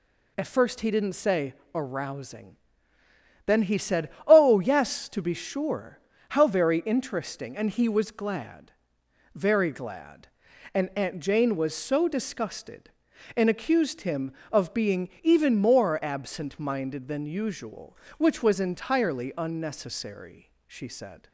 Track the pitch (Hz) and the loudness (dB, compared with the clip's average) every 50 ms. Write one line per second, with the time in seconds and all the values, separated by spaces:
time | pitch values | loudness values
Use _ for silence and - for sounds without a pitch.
0 | _ _ _ _ _ _ _ - 180 - - 262 247 233 - - - 220 233 220 | _ _ _ _ _ _ _ -8 -8 -2 2 2 2 2 0 -4 -2 0 0 0
1 | 202 196 180 - - 214 185 160 143 131 135 _ _ _ - 170 147 127 131 135 | 0 -2 -4 -2 0 0 0 0 -2 -4 -8 _ _ _ -6 -6 -4 -4 -6 -6
2 | 139 139 139 143 135 - - 110 104 95 - _ _ _ _ _ _ _ _ _ | -6 -6 -8 -10 -12 -14 -14 -16 -18 -20 -20 _ _ _ _ _ _ _ _ _
3 | _ _ _ _ _ _ _ _ _ - 208 226 208 175 214 180 - - 190 165 | _ _ _ _ _ _ _ _ _ 2 2 2 2 2 0 -2 0 0 -2 -2
4 | 156 - - - - - 311 311 294 262 220 196 170 214 277 294 247 - - - | -2 -4 -14 -12 8 10 10 10 10 8 6 6 4 2 2 2 2 0 -4 -6
5 | - - - 208 156 175 170 - - - - 269 302 311 156 107 107 101 - _ | -8 -8 -8 -6 -4 -4 -6 -6 -8 -10 -8 -6 -4 -4 -4 -6 -6 -14 -20 _
6 | _ _ _ _ _ _ - 277 302 269 180 185 170 160 165 170 - 220 220 262 | _ _ _ _ _ _ 4 4 4 4 6 2 4 4 2 0 0 0 0 0
7 | 247 - - 175 - - - - 135 113 131 196 214 214 - - 240 226 208 214 | -2 -2 -6 -6 -6 -6 -10 -10 -10 -10 -6 -4 -4 -4 0 0 0 2 2 0
8 | 214 - - - 202 208 196 156 117 104 92 76 - _ _ _ _ _ _ _ | 0 -2 -8 -8 -8 -6 -6 -6 -8 -12 -16 -20 -20 _ _ _ _ _ _ _
9 | _ _ _ _ _ _ _ 143 156 202 214 202 185 165 123 - 131 110 95 85 | _ _ _ _ _ _ _ -2 0 2 2 2 2 0 -2 -6 -10 -10 -10 -12
10 | 71 73 73 65 - _ _ _ _ _ - - - - _ 196 185 185 - 208 | -16 -18 -20 -20 -20 _ _ _ _ _ -20 -20 -20 -4 _ -2 -2 -2 -2 -4
11 | 202 180 - 175 143 190 202 220 240 240 208 160 160 156 156 - - - 262 294 | -4 -4 -4 -4 -2 0 2 2 2 2 2 0 -2 -2 -2 -6 -2 0 0 2
12 | 349 339 - 262 - - - - 233 190 - - - - 107 95 _ - _ _ | 2 0 0 -2 -4 -6 -6 -6 -6 -6 -6 -14 -14 -16 -18 -20 _ -20 _ _
13 | _ _ _ - - - - - 220 226 220 220 - - 320 330 320 - - - | _ _ _ -20 -20 -8 0 2 2 2 2 0 0 2 2 2 2 0 -4 -6
14 | - 185 151 135 135 131 - - - - - 208 185 - - 233 220 208 190 180 | -4 -4 -4 -4 -4 -8 -10 -16 -10 0 2 2 2 2 -2 0 0 2 0 0
15 | 185 - - - - 320 339 311 311 277 233 202 196 226 254 262 220 175 156 - | -2 -6 -10 -2 2 4 4 4 4 2 2 4 4 6 6 6 4 2 0 -2
16 | - 147 143 139 127 - - - 156 139 - - 151 143 139 135 135 135 131 143 | -2 -4 -6 -6 -8 -10 -8 -8 -8 -8 -8 -6 -6 -4 -4 -4 -4 -6 -8 -8
17 | 127 131 151 147 147 147 160 196 220 220 170 - 123 107 107 - 78 - - - | -8 -6 -6 -6 -6 -6 -4 -4 -4 -4 -6 -8 -12 -14 -14 -16 -18 -18 -20 -20
18 | - - - _ 311 330 - - - 214 196 185 190 180 175 - - - 262 262 | -20 -20 -4 _ 2 2 2 4 2 2 2 2 0 -4 -4 -6 -4 -2 0 2
19 | 233 180 139 123 123 135 - - 165 165 165 160 160 151 139 - - 120 - - | 2 0 -2 -4 -6 -8 -6 -6 -6 -6 -4 -6 -6 -8 -8 -10 -12 -10 -10 -10
20 | - 107 101 98 95 87 92 - _ _ _ _ _ _ - - 139 120 - - | -10 -10 -12 -14 -16 -18 -20 -20 _ _ _ _ _ _ -14 -12 -12 -12 -10 -12
21 | 107 98 85 73 _ _ | -14 -14 -16 -20 _ _